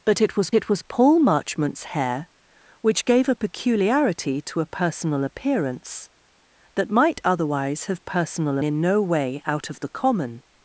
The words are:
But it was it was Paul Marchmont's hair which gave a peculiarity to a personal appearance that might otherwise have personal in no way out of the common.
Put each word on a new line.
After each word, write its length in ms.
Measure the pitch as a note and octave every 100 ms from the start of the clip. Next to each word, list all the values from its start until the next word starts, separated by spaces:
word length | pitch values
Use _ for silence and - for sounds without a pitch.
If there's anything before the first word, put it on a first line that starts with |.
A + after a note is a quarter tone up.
But 180 | - G3+
it 140 | G#3+
was 160 | - F#3+
it 140 | A3+ -
was 160 | G3
Paul 380 | - - C4 E4
Marchmont's 640 | B3+ D3+ - - D3 -
hair 440 | - D#3+ B2+ B2+ E3+ _ _ _ _ _
which 220 | A3 G#3+
gave 240 | - B3 C4
a 80 | B3
peculiarity 1040 | G3+ - B3+ A3 F#3+ C4+ C4+ E3 D3+ C3+
to 180 | - E3
a 60 | D3+
personal 580 | - F3 - E3 C#3+
appearance 840 | C#3 - C4+ C4 C3+ B2+ - - - _ _ _ _ _ _
that 160 | - G3
might 300 | G#3+ D#4+ -
otherwise 640 | F3+ F3 D#3 C#3+ C#3 D3 -
have 160 | F#3
personal 580 | - F3+ D#3+ - D3+ C#3
in 180 | D3+ D3+
no 200 | E3+ G#3
way 420 | F#3+ E3 C3+ C#3
out 240 | - D3+ -
of 100 | D3
the 100 | C#3+
common. 540 | - C4 A3 B2+ A#2 _ _